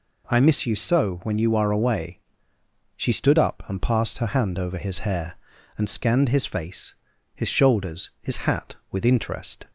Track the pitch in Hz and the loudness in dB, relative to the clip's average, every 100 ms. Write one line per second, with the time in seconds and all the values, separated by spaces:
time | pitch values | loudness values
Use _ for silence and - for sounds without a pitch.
0 | _ _ - 120 143 - 123 107 - 170 | _ _ -2 4 4 4 -2 -2 2 2
1 | 107 90 110 104 113 110 104 104 123 101 | 0 -4 -4 0 2 2 2 2 2 0
2 | 82 - _ _ _ _ _ _ _ _ | -4 -12 _ _ _ _ _ _ _ _
3 | - 113 135 156 98 - - 95 - 113 | -2 2 2 4 2 -2 -8 -2 0 2
4 | 113 - 110 135 104 87 90 87 95 92 | 0 -2 -2 0 -2 -2 -4 -4 -4 -2
5 | 107 90 82 - - - _ - 104 - | -2 -2 -4 -12 -20 -20 _ -4 -4 0
6 | 120 123 135 135 - - 80 - - _ | 2 2 2 2 0 -4 -6 -10 -12 _
7 | _ _ _ - 113 - 135 113 92 80 | _ _ _ -4 -2 4 4 4 -2 -6
8 | - _ - - - 98 - - _ 95 | -8 _ -4 -2 0 -2 -6 -20 _ 0
9 | 117 127 - 82 - - - | 2 2 0 -8 -8 -12 -12